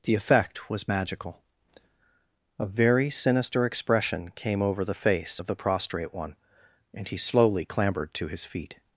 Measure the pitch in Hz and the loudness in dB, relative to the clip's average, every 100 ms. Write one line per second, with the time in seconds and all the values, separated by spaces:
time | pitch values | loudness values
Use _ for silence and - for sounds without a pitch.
0 | - 107 - 127 92 - - 107 - 98 | 2 0 4 4 4 -10 -6 -6 -2 -2
1 | 95 90 87 - _ _ _ - _ _ | -2 -6 -10 -12 _ _ _ -20 _ _
2 | _ _ _ _ _ - 104 104 117 123 | _ _ _ _ _ -8 -6 2 4 4
3 | 143 - 135 127 123 127 123 - - 113 | 2 0 2 2 0 -2 -2 -2 2 2
4 | - 85 85 - 113 101 101 98 95 98 | 2 -6 -8 -8 -2 0 0 0 -4 0
5 | 110 90 82 - 87 98 101 95 - 87 | 2 2 0 -4 -4 -4 -2 -2 -2 -4
6 | 82 95 78 - _ _ _ _ _ - | -6 -8 -10 -12 _ _ _ _ _ -12
7 | 98 98 - 123 113 95 78 - 101 85 | -6 -2 2 4 4 2 -4 0 0 0
8 | 76 - 80 82 - - 78 - _ | -6 -6 -6 -6 -8 -8 -10 -18 _